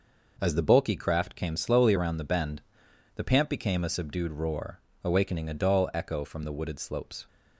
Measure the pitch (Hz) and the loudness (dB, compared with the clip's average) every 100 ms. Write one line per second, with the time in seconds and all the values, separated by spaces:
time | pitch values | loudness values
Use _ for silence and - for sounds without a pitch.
0 | _ _ _ - 92 78 76 127 123 92 | _ _ _ -4 0 0 6 6 6 -2
1 | - 85 90 - 87 80 - 120 123 98 | 0 0 0 -4 -4 -4 2 4 4 4
2 | 85 82 76 90 76 73 _ _ _ _ | 0 -2 -2 -2 -2 -8 _ _ _ _
3 | _ - - 131 151 139 107 90 87 - | _ -8 2 2 2 -2 0 0 0 -4
4 | 78 90 85 76 80 76 - - _ _ | -4 -4 -4 -2 -2 -2 -6 -12 _ _
5 | 90 90 98 85 80 76 95 98 92 82 | 0 2 2 -2 -4 0 2 2 2 -2
6 | - 76 71 78 78 73 78 73 - 73 | -4 -6 -6 -6 -6 -4 -6 -6 -6 -6
7 | 73 - - _ _ | -8 -14 -16 _ _